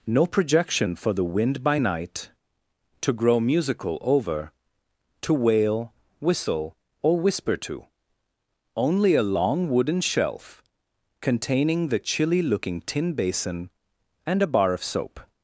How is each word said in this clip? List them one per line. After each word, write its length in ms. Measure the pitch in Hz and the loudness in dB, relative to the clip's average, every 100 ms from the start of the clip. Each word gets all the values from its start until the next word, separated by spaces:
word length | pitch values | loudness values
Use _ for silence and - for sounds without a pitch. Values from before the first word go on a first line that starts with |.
| - | 2
No 180 | 123 | 2
projection 680 | 175 - 151 156 170 - 98 | 4 2 4 2 2 -2 -2
for 180 | 87 113 | 0 -2
the 100 | 95 | 0
wind 400 | 87 92 117 135 | 0 0 0 0
by 140 | 135 147 | -2 0
night 560 | 113 82 87 - - _ _ _ _ _ _ _ | 0 -2 -6 -10 -14 _ _ _ _ _ _ _
to 100 | - | -4
grow 280 | 113 117 117 | 2 4 4
musical 580 | 117 165 139 - 90 82 | 2 0 -2 -4 -4 -4
over, 500 | 123 139 95 76 78 _ _ _ _ _ _ _ | 0 0 0 -6 -6 _ _ _ _ _ _ _
to 120 | - | -2
wail, 600 | 156 117 110 107 110 117 _ _ _ | 2 4 4 2 -2 -6 _ _ _
whistle, 560 | 151 175 - 80 78 _ _ _ | -2 0 -2 -4 -4 _ _ _
or 180 | 151 175 | 0 2
whisper 380 | 190 - - 87 | 0 -2 -4 -4
to; 280 | - 69 - _ _ _ _ _ _ _ _ - | -4 -10 -12 _ _ _ _ _ _ _ _ -2
only 380 | 131 190 202 | 0 2 4
a 100 | 147 | 4
long 460 | 104 95 95 185 175 | 2 2 2 0 0
wooden 300 | 123 127 180 | 2 2 0
shelf 600 | - - 113 - - - _ _ _ _ _ _ | -2 0 -2 -4 -16 -20 _ _ _ _ _ _
containing 680 | - 117 - 135 151 165 165 | -2 -2 0 0 0 -2 -2
the 100 | 110 | -4
chilly 420 | - - 156 180 | -4 -2 0 0
looking 380 | 165 101 95 87 | 0 -2 -2 -6
tin 340 | - 143 175 | -6 -4 -4
basin 560 | 135 92 - 98 87 87 _ _ _ _ _ - | -2 -2 -2 -6 -8 -10 _ _ _ _ _ -4
and 160 | 196 | -2
a 60 | 190 | 2
bar 260 | 120 95 | 4 2
of 80 | 90 | 0
soap. 380 | - 87 57 - - _ | -2 -4 -6 -12 -20 _